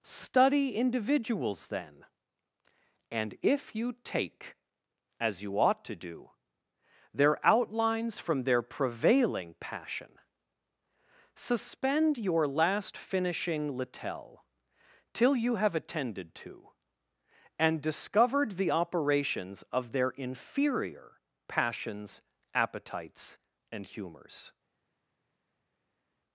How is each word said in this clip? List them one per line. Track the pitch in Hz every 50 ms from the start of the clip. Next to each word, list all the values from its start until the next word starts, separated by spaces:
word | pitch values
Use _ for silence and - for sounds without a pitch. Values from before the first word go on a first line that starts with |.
| _
Study | - - - - - - 254 254 269 285 285 277 269 -
individuals | 220 254 254 220 254 202 220 294 285 226 - 233 175 127 107 101 - -
then, | - 107 95 85 76 73 71 73 _ _ _ _ _ _ _ _ _ _ _ _ _ _ _ _ _ _ _ _ _
and | 120 113 110 107 - -
if | - 214 277 277 - - -
you | 214 233 247 240 _
take | _ - - 151 98 82 _ _ - - - _ _ _ _ _ _ _ _ _ _ _ _ _
(as | 120 113 101 87
you | 101 101 98 101
ought | 123 175 208 - -
to | - 107
do,) | 82 95 87 85 76 64 - _ _ _ _ _ _ _ _ _ _ _ _ _ _ _ _
their | - 117 143 147 151 - -
outlines | 160 202 240 233 143 208 226 226 226 226 226 226 233 208
from | - - - 156 135 123
their | 131 127 120
prevailing | 120 _ - - 139 123 117 113 127 175 247 277 254 170 113 98 87 85 82 _
passion, | - - 110 90 82 - - - - - _ - _ _ _ _ _ _ _ _ _ _ _ _ _ _ _ _ _ _ _ - _ _ _
suspend | - - - 247 220 - - - _ - 262 277 311 320 311 294
your | 247 214 190 165 165 156
last | 143 135 151 160 180 196 208 - - -
finishing | - - - - 185 180 180 170 - - 175 160 151 151 147 135
littell | 123 127 127 - - - 101 85 76 53 - 123 - _ _ _ _ _ _ _ _ _ _ - _ _ _
till | _ - 226 262 285
you | 240 226 247 240
have | 185 208 202 165
attended | 160 - - - 165 135 120 98 95 90 82 _
to, | - - 90 73 53 - - _ _ _ _ _ _ _ _ _ _ _ _ _ _ _ - _
and | - 160 160 160 156
discovered | 131 156 147 - - - - 208 240 240 247 285 285 220
the | 190 165 196 165
operations | 143 165 170 - - 175 147 143 143 143 143 - - 107 92 92 98 - -
of | _ - 127 123 117
their | 127 131 127 127
inferior | - - 135 127 131 - - - - 277 285 294 262 180 107 90 71 69 62 58 _ _ _ _ _ _ _
passions, | - - 160 131 117 113 - - 120 104 104 104 101 - - _ _ _ _ _ _ _
appetites, | 127 117 113 - 104 _ - - 87 82 80 _ - - - - _ _ _ _ _ _ _
and | 120 107 98
humors. | - - 113 98 87 82 69 - - - - - - _ _ _ _ _ _ _ _ _ _ _ _ _ _ _ _ _ _ _ _ _ _ _ _ _ _ _ _ _ _ _ _ _ _ _ _